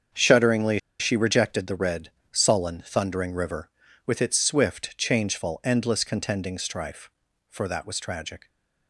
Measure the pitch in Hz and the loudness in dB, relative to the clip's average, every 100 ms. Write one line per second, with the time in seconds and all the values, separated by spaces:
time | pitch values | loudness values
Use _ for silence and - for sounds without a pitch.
0 | _ - - 123 117 113 110 104 _ - | _ -2 6 8 8 4 2 0 _ -6
1 | - 113 110 123 107 104 92 95 95 85 | 0 2 4 4 2 0 -4 -2 -2 -2
2 | 82 _ _ - - 107 87 85 - - | -8 _ _ 0 2 2 0 -8 -4 -2
3 | 98 92 90 90 85 80 - _ _ _ | -2 -2 -4 -4 -4 -4 -10 _ _ _
4 | - 117 120 - - 147 95 - - - | -4 -2 0 0 0 2 2 0 -14 -6
5 | - 117 104 - 87 80 127 123 117 107 | 0 0 0 -2 -4 -4 0 0 2 -2
6 | - 107 - 101 92 90 - 90 80 - | -2 -4 -2 -4 -4 -6 -8 -6 -8 -10
7 | - _ _ _ _ - 98 85 - - | -20 _ _ _ _ -6 -4 -4 -6 -8
8 | - 85 78 87 _ _ _ _ | -6 -8 -8 -14 _ _ _ _